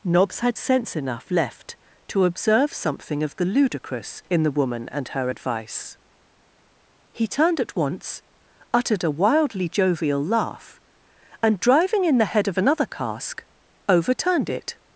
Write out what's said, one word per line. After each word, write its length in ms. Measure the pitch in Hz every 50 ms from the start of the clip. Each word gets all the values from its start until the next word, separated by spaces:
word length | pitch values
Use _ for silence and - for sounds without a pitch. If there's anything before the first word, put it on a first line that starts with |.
| -
Nobbs 360 | 180 170 175 196 190 - -
had 180 | 240 247 233
sense 400 | - - - 262 262 214 - -
enough 340 | 156 135 135 120 117 - -
left 460 | 180 170 143 120 - - - - - _ _ _ _ _ _
to 160 | - - 196 185
observe 480 | 180 175 - - 220 214 233 285 294
something 500 | - - - 160 139 - - - 147 147
of 140 | 156 147 -
the 80 | - 175
ludicrous 800 | 180 202 269 285 247 - 170 - - 135 120 - - - - _ _
in 140 | 185 165 156
the 80 | 156
woman 360 | 139 147 135 127 120 117 117 - -
and 160 | 143 131 -
her 200 | - 139 127
advice. 720 | 127 123 - - 131 120 113 110 - - - - - - _ _ _ _ _ _ _ _ _ _ _ _ _ _ _ _ _ _ _ _ _ _ _
He 160 | _ - 226
turned 320 | - - - 311 359 339 311
at 160 | 220 - -
once, 460 | 190 151 135 170 - - - - - _ _ _ _ _ _ _ _ - _ -
uttered 280 | 240 240 - 226 180 180
a 60 | 160
wildly 600 | 143 143 185 220 277 311 311 277 - 190 185 165
jovial 540 | - - 190 185 175 156 165 147 139 139 143
laugh, 560 | 175 226 226 170 107 - - - - - _ _ _ _ _ _ _ _ _ _ _ - -
and 180 | - 220 220 180
driving 460 | - 240 254 311 359 370 - 415 370
in 140 | 339 269 240
the 100 | 220 170
head 180 | - 220 190
of 120 | 202 175 190
another 260 | 185 247 320 - 269
cask, 580 | - - - 135 113 107 117 - - - - - _ _ _ _ _ _ _ _ -
overturned 600 | 190 175 165 - 254 - - 359 359 320 196 165
it. 260 | 131 127 _ - - _ _ _ _